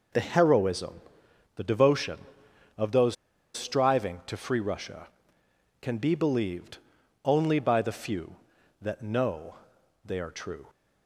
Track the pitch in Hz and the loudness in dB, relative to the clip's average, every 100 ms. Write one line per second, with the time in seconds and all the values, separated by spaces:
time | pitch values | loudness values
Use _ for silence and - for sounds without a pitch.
0 | _ 117 - 170 165 127 95 87 90 - | _ -4 2 4 6 6 4 -2 -8 -14
1 | - _ _ _ _ - 98 110 139 143 | -20 _ _ _ _ -10 -4 4 4 4
2 | - 78 - - - _ _ - 107 127 | -4 -10 -16 -20 -20 _ _ -4 2 4
3 | 123 - _ _ _ - - 139 131 135 | 4 0 _ _ _ -14 -4 2 4 2
4 | 101 87 - 107 - 123 101 85 - 87 | -2 -10 -12 -12 -4 -2 -2 -6 -8 -14
5 | 85 _ _ _ _ _ _ _ - 117 | -18 _ _ _ _ _ _ _ -8 -4
6 | 135 165 156 123 101 87 - - _ _ | -2 0 0 0 -2 -6 -12 -20 _ _
7 | _ _ - 147 160 156 123 117 110 - | _ _ 0 2 2 2 2 2 0 -6
8 | - 95 80 90 _ _ _ _ 101 - | -6 -6 -6 -18 _ _ _ _ -8 -8
9 | 107 117 127 80 82 - - _ _ _ | -4 -2 -2 -4 -12 -18 -20 _ _ _
10 | 98 92 82 - - 76 67 _ _ _ | -8 -6 -6 -10 -12 -12 -14 _ _ _